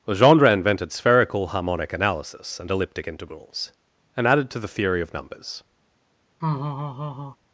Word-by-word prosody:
Legendre 135 +8 +7
invented 95 -4 0
spherical 120 -5 +3
harmonic 90 -1 -5
analysis - - -4
and 90 - -11
elliptic 95 -1 -4
integrals, - - -10 0.4
and 120 -1 +1
added 135 -1 +3
to 120 - -8
the 105 - -9
theory 95 -5 -2
of 85 - -9
numbers. - - -12
100 Hz, 120 wpm, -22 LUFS, 90-125 Hz, 0.4 s, Legendre